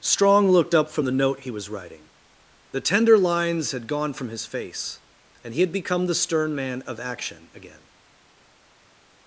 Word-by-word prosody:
Strong 200 0 +5
looked 175 -3 +4
up 155 -2 +4
from 150 -2 -2
the 130 - -1
note 135 +1 0
he 130 -1 -9
was 105 -3 -8
writing. 90 -7 -12 0.7
The 135 - -4
tender 220 +2 +6
lines 170 -4 0
had 115 -3 -8
gone 150 0 -2
from 130 -3 -8
his 115 0 -6
face, - - -7 0.4
and 115 - -12
he 165 - 0
had 185 -2 +2
become 180 -1 -2
the 175 - 0
stern 155 -1 +1
man 130 -3 -5
of 120 -3 -10
action 125 0 -8
again. - - -20
150 Hz, 175 wpm, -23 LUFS, 125-175 Hz, 0.7 s, tender